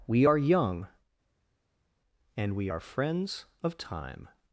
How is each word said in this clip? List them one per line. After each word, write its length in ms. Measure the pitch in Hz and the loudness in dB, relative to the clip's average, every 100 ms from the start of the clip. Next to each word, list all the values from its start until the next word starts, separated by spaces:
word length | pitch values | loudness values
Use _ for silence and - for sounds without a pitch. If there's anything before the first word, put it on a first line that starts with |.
| - | 2
We 180 | 117 | 4
are 140 | 139 151 | 6 4
young, 500 | 143 180 113 87 98 _ _ _ _ _ _ _ _ _ _ _ _ _ _ - | 4 4 4 -2 -8 _ _ _ _ _ _ _ _ _ _ _ _ _ _ -4
And 200 | 101 101 | -2 -2
we 120 | 98 | -2
are 120 | 82 | -4
friends 680 | - - 147 170 196 - - _ | -6 -4 -2 -2 -4 -8 -16 _
of 160 | 170 - | -6 -6
time. 520 | - 82 67 - - _ _ | -10 -10 -10 -14 -18 _ _